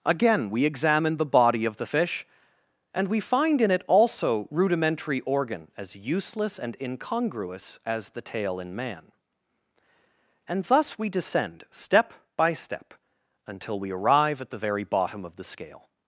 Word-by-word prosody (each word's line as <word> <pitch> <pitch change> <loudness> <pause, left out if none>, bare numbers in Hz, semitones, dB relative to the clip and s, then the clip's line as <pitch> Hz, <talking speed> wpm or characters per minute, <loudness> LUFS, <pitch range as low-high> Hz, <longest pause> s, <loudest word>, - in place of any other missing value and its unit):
Again, 175 - +3
we 115 +7 +1
examine 155 +2 +2
the 155 - +1
body 120 -4 +5
of 110 -2 -3
the - - -5
fish, 170 +4 0 0.7
and 190 +1 0
we 220 +1 +1
find 275 +6 +2
in 215 -4 +5
it 185 0 +2
also 185 - +4
rudimentary 160 -5 +1
organ 125 - -3
as 100 -2 -11
useless 190 - -4
and 120 -1 -7
incongruous 130 - -5
as 110 -3 -4
the 120 - -10
tail 100 -6 -4
in 90 0 -10
man; 115 -8 -8 1.4
and 185 +2 -2
thus 290 +4 +3
we 220 0 -3
descend 155 - -2
step - - +3 0.2
by 165 +1 +4
step, - - -10 0.5
until 100 +1 -7
we 100 0 -6
arrive 140 +9 +3
at 130 - -11
the - - -8
very 105 -1 -2
bottom 95 +1 -2
of 85 - -14
the - - -13
scale. - - -13
140 Hz, 155 wpm, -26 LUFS, -, 1.4 s, body